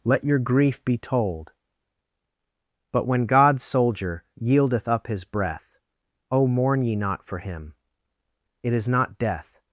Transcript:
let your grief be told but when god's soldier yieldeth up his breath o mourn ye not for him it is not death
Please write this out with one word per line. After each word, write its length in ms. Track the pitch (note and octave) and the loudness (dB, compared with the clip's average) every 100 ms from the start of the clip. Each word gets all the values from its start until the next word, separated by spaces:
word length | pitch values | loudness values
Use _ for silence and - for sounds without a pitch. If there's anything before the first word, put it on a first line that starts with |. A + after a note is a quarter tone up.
let 200 | A2 C3 | 2 0
your 160 | D3 C#3+ | 2 0
grief 440 | B2 B2+ C#3+ B2+ | 2 2 2 0
be 140 | - A#2+ | -2 -2
told 560 | - B2+ G#2 D#2+ D#2+ _ _ _ _ _ _ _ _ _ _ _ _ _ _ | -2 -2 -2 -4 -12 _ _ _ _ _ _ _ _ _ _ _ _ _ _
but 160 | A#2+ - | -4 0
when 180 | B2+ | -2
god's 380 | A#2 C3 C#3+ C3+ | 4 6 6 4
soldier 600 | - C3 A#2+ G#2+ F#2 E2 _ - | -2 0 2 0 -6 -6 _ -8
yieldeth 460 | A2+ C#3 C3+ A#2 A#2 | 0 2 2 0 -2
up 200 | A#2 - | -4 -2
his 180 | G2+ | -8
breath 520 | F2+ G#2 F#2 D#2 _ _ _ _ _ _ _ | -6 -4 -4 -6 _ _ _ _ _ _ _
o 160 | C3 C3 | 0 2
mourn 360 | B2 C3 C3+ | 2 0 0
ye 120 | A#2+ | 0
not 280 | G#2 G2+ F#2+ | -2 -4 -6
for 160 | - F2+ | -8 -10
him 360 | F#2+ E2 D2+ - _ _ _ _ _ _ _ _ | -8 -10 -12 -18 _ _ _ _ _ _ _ _
it 100 | B2 | -2
is 140 | A#2 A2+ | -2 0
not 320 | B2+ B2+ - | 0 -2 -4
death 400 | A2+ E2 - _ _ | -4 -4 -10 _ _